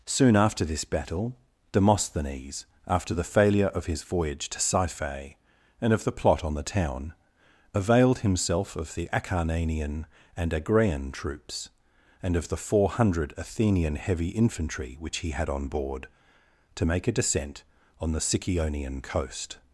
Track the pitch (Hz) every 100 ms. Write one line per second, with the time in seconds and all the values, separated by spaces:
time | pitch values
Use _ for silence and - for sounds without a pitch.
0 | - - 127 104 104 - 80 76 - 80
1 | 69 82 117 127 _ _ _ 101 101 101
2 | - - 71 67 67 - - _ - -
3 | - - 85 107 104 101 98 90 87 80
4 | - 92 78 69 - - - 95 90 -
5 | 73 69 69 - _ _ _ _ 117 110
6 | - - 107 78 80 76 71 104 78 65
7 | 76 - _ _ _ _ _ 104 95 117
8 | 127 127 101 90 - 87 - 82 80 -
9 | 85 - - 90 82 82 80 78 73 78
10 | 78 _ _ - 85 80 76 107 110 71
11 | 69 - 76 71 - - - _ _ _
12 | _ _ 95 85 - 78 - 107 98 -
13 | 110 85 73 - 87 - 107 95 80 76
14 | - 85 85 107 117 - 78 - 64 69
15 | 80 - 85 71 76 69 69 76 67 67
16 | - _ _ _ _ _ _ - 82 87
17 | 120 110 - - 71 - _ _ _ _
18 | 80 78 - - - 87 80 73 67 67
19 | - 87 67 - - - _